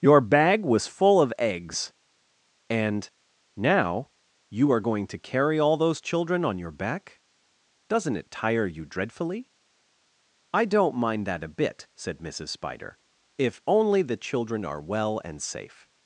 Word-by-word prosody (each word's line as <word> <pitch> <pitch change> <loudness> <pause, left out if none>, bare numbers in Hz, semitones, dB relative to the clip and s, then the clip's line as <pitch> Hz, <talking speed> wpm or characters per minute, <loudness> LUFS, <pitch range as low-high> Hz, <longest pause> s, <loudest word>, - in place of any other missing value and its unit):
Your 145 +1 +10
bag 155 - +5
was 115 -6 +3
full 195 0 +6
of 130 - +3
eggs! 85 -2 -2 0.8
And, 105 -3 -1 0.5
now, - - +2 0.4
you 135 +7 +3
are 120 - +4
going 105 -2 -2
to - - -11
carry 145 +4 +1
all 155 +1 +4
those 160 -1 +1
children 175 +1 -1
on 105 - -1
your 85 -2 -9
back? 75 - -7 0.7
Doesn't - - 0
it - - -10
tire 110 0 0
you 80 -4 -8
dreadfully?" 165 - -6 1.0
''I 230 - +4
don't 205 - +3
mind 110 -4 -1
that 90 -4 -4
a 80 -2 -13
bit,' - - -2
said - - -9
Missus - - -9
Spider, - - -9 0.4
'if 130 -4 -1
only 205 0 +5
the - - -3
children 115 -5 -4
are 75 -2 -7
well 110 +6 -2
and 75 - -12
safe. - - -9
115 Hz, 155 wpm, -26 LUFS, 105-165 Hz, 1.0 s, Your